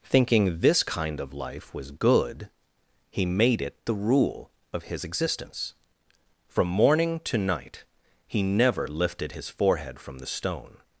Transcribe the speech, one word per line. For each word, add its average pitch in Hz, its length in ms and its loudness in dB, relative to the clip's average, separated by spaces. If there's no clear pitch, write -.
Thinking 107 560 4
this 143 240 4
kind 78 360 -4
of 69 140 -8
life 69 400 -10
was 69 180 -8
good, 87 580 2
he 98 160 -2
made 98 360 2
it 69 140 -6
the 117 80 0
rule 101 580 0
of 87 100 -4
his 80 200 -8
existence. - 720 -6
From 92 200 0
morning 156 580 2
to - 120 -2
night 95 460 -4
he 101 160 -2
never 98 440 2
lifted 78 460 -4
his 80 160 -10
forehead 76 500 0
from 67 200 -14
the 64 80 -12
stone. 78 500 -8